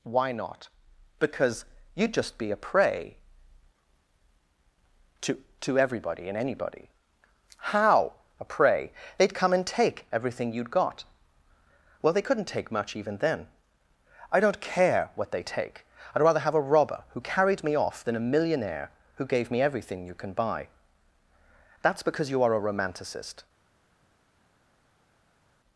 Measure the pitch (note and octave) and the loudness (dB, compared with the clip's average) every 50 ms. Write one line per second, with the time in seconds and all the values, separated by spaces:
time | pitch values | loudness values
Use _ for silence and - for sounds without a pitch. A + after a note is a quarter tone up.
0 | _ A#2+ A2+ B2+ C3 C3 B2 A2+ G2 - - - - - _ - _ - - - | _ 0 0 0 0 0 -4 -6 -8 -8 -10 -16 -20 -20 _ -20 _ -20 -20 -20
1 | - _ _ _ - - - - C#3+ B2 A2+ - - - - - - - - D#3+ | -20 _ _ _ -2 -2 2 2 2 2 2 -2 -10 -20 -20 -20 -20 -14 -2 -2
2 | G#3+ A#3 A3+ C#3 - - - - A#2 G#2 G2+ - - - - F#3 G3 - - F2+ | -2 0 0 -2 -4 -4 -8 -8 -4 -4 -4 -6 -6 0 2 4 4 4 2 -2
3 | - - - - - - - - - - - - _ _ _ _ _ _ _ _ | -8 -12 -16 -20 -20 -20 -20 -20 -20 -20 -20 -20 _ _ _ _ _ _ _ _
4 | _ _ _ _ _ _ _ _ _ _ _ _ _ _ _ _ _ _ _ _ | _ _ _ _ _ _ _ _ _ _ _ _ _ _ _ _ _ _ _ _
5 | _ _ _ _ - - C3 - - _ _ _ - D3 B2+ C3 C3+ B2+ B2 G#2 | _ _ _ _ -4 -4 -4 -4 -8 _ _ _ -4 2 4 4 4 4 0 -6
6 | - E2+ E2+ - E2+ F#2 G2 G#2+ B2 C3+ A2 - - - - - - _ _ _ | -4 -6 -6 -6 -8 -6 -4 -4 -2 -4 -4 -4 -6 -8 -8 -12 -20 _ _ _
7 | _ _ _ _ _ _ _ _ _ _ - _ - - - G#3 G#3+ G#3+ E3+ A#2 | _ _ _ _ _ _ _ _ _ _ -20 _ -8 -2 0 4 6 6 6 6
8 | E2 - - _ _ _ _ _ - _ - - D3+ C3+ G2 D2 C2+ - - - | 4 2 -6 _ _ _ _ _ -14 _ 2 4 6 6 6 2 -2 -8 -14 -18
9 | - - - - F#3 - - - F#3 F#3 F#3 F#3 F3+ - - - A#3+ E3 - - | -20 -20 2 2 2 2 4 0 2 2 2 2 0 -2 0 2 2 2 0 -4
10 | - _ - A2+ A#2+ B2+ A#2+ - B2 A#2 A2 A#2+ A#2 A#2 - F#3 F3 - - - | -10 _ -4 -2 -2 -2 -4 -2 -4 -4 -4 -6 -8 -2 0 0 0 0 -4 -10
11 | - _ _ _ _ _ _ _ _ _ _ _ _ _ _ _ _ _ _ _ | -20 _ _ _ _ _ _ _ _ _ _ _ _ _ _ _ _ _ _ _
12 | - D#3 E3+ G3+ G3 - C4+ A3+ F3+ - - A2+ F#2 - A#2 G#2+ G2+ - - G#2+ | 2 2 2 2 0 0 -2 0 0 -4 -6 -6 -6 -4 -4 -4 -4 -4 -8 -8
13 | G2+ G#2+ G2+ G2 C#3+ C#3 D3 F2 D#2+ - _ _ _ _ _ _ _ _ _ _ | -8 -8 -4 0 0 0 0 -2 -6 -16 _ _ _ _ _ _ _ _ _ _
14 | _ _ - - - - - F#3 G#3 G#3 F#3+ - - - - F3+ F#3 E3+ A#2+ F#2+ | _ _ -20 -20 -6 0 2 4 4 4 0 0 -10 -4 2 4 4 4 4 2
15 | D#2+ - - G#2+ G#2 - - F#2 - - - - - - - - _ _ _ - | 0 -2 -4 -6 -4 -4 -4 -6 -6 -6 -6 -6 -6 -6 -10 -20 _ _ _ -20
16 | - - - C#3+ D3+ E3 D#3+ D3+ C#3+ D3+ D3 D#3 C#3 C3+ D3 D#3 C#3+ - - - | -20 -4 0 4 6 6 6 4 0 2 2 2 2 4 4 4 4 4 0 -10
17 | - _ - B2+ - - - F#3+ F#3+ G3 G3 F#3+ - D3+ D3+ C#3+ G#2+ F2 - - | -12 _ -12 -10 -8 -2 0 2 2 2 2 0 0 0 0 2 0 0 -4 -4
18 | - A#2+ A#2 A2+ A#2 A#2+ C3+ D#3 E3 E3 D#3+ C#3 A2 F#2+ D#2+ D2 C#2+ - _ _ | -4 -4 -2 -2 -2 0 2 2 2 2 0 -2 -2 -4 -6 -8 -8 -12 _ _
19 | _ _ _ - C#3 - C3+ B2 A#2 A#2 B2 A#2+ C3+ D3 C#3 A2 - - G2 F#2 | _ _ _ -10 -4 0 0 0 0 0 0 0 0 0 0 -4 -6 -6 -10 -8
20 | F2+ F2+ F2+ - - G2+ F2+ - A2+ A2 F#2 D2+ C#2+ _ _ _ _ _ _ _ | -8 -12 -12 -12 -12 -6 -4 -2 -2 -2 -2 -6 -8 _ _ _ _ _ _ _
21 | _ _ _ _ _ _ _ _ _ _ _ _ _ _ _ _ - D#3+ F#3 - | _ _ _ _ _ _ _ _ _ _ _ _ _ _ _ _ -2 -2 -2 0
22 | - E3+ - - D#3 C3 C3+ C3 B2 A#2 A2+ G#2+ G2+ G#2 G2+ G2+ G2 F#2 F2 - | -4 -4 -4 -4 -6 -2 0 0 2 2 2 0 0 -2 -2 -2 -4 -6 -6 -10
23 | F#2+ - - - G#1+ - - - - _ _ _ _ _ _ _ _ _ _ _ | -14 -12 -12 -12 -12 -14 -18 -20 -20 _ _ _ _ _ _ _ _ _ _ _
24 | _ _ _ _ _ _ _ _ _ _ _ _ _ _ _ _ _ _ _ _ | _ _ _ _ _ _ _ _ _ _ _ _ _ _ _ _ _ _ _ _
25 | _ _ _ _ _ _ _ _ _ _ _ _ _ _ _ | _ _ _ _ _ _ _ _ _ _ _ _ _ _ _